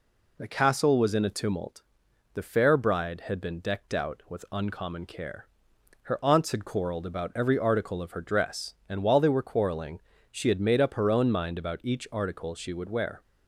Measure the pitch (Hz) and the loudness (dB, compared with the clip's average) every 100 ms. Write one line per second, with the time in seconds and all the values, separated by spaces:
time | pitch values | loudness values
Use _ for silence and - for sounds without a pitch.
0 | _ _ _ _ 107 - 135 131 151 131 | _ _ _ _ -12 2 2 4 4 6
1 | 110 107 101 - 107 90 85 - _ _ | 4 2 0 -2 -4 -4 -6 -16 _ _
2 | _ _ _ - - 117 127 151 113 90 | _ _ _ -12 0 4 6 4 4 0
3 | 85 85 - 95 90 85 101 101 _ 87 | -2 -8 -6 -4 -4 -6 -4 -6 _ -4
4 | 76 73 - 87 - 101 101 - 90 85 | -2 -8 -12 -14 -8 -4 -4 -4 -8 -8
5 | 87 - 78 - - _ _ _ _ _ | -10 -10 -10 -12 -18 _ _ _ _ _
6 | - 127 135 156 160 110 - 104 87 85 | -6 -2 4 4 4 -6 -4 -2 -2 -4
7 | 90 87 87 - 123 131 113 110 - 90 | -6 -6 -6 -2 2 2 4 2 0 -6
8 | 87 87 82 104 82 - - _ _ 98 | -6 -10 -2 0 0 -4 -12 _ _ -2
9 | 101 139 151 131 - 117 98 80 76 82 | 4 4 4 2 -2 0 0 -2 -6 -12
10 | _ _ _ - 123 95 104 123 139 - | _ _ _ -2 0 2 2 4 2 2
11 | 104 113 127 95 85 87 85 85 120 127 | 2 4 2 2 -2 -4 -6 -6 -4 -6
12 | - 107 95 85 82 85 - 87 90 113 | -6 -4 -4 -4 -8 -8 -8 -8 -6 -4
13 | 98 - _ _ | -4 -8 _ _